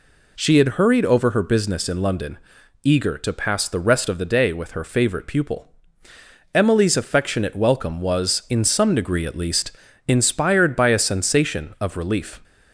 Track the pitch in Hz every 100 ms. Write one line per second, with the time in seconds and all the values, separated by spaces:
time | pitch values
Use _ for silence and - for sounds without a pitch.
0 | _ _ _ - - 151 135 - 208 247
1 | - 123 123 107 87 113 101 87 - 90
2 | 98 92 71 80 _ - _ _ 139 147
3 | 110 71 - 90 - 101 - 92 92 127
4 | - 87 90 120 117 82 82 82 80 123
5 | 120 90 - 143 147 - - _ _ _
6 | - - - - _ 170 214 220 190 135
7 | - 139 - 120 101 95 113 135 82 82
8 | 92 90 92 - - 117 110 - 214 147
9 | 92 87 80 - 85 80 - - - _
10 | - 123 - - 160 196 170 123 123 113
11 | - 95 - 143 156 85 76 - 98 90
12 | 85 104 - - - _ _